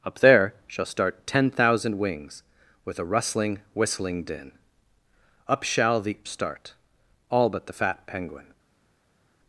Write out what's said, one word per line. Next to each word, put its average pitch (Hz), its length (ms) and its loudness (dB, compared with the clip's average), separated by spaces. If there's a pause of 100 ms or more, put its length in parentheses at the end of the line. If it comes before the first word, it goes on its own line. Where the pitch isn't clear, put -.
Up - 160 -8
there 113 360 8 (120)
shall - 180 -6
start - 420 -4
ten 135 240 2
thousand 117 460 2
wings 82 460 -6 (420)
With 87 120 -8
a 90 80 -6
rustling, 107 540 -2 (140)
whistling 92 500 -2
din; 71 300 -12 (920)
Up - 160 -2
shall 117 380 2
the 101 240 -6
start, - 500 -8 (540)
All 123 200 2
but 95 180 -6
the 92 60 -14
fat - 340 -4
penguin. 82 480 -10 (960)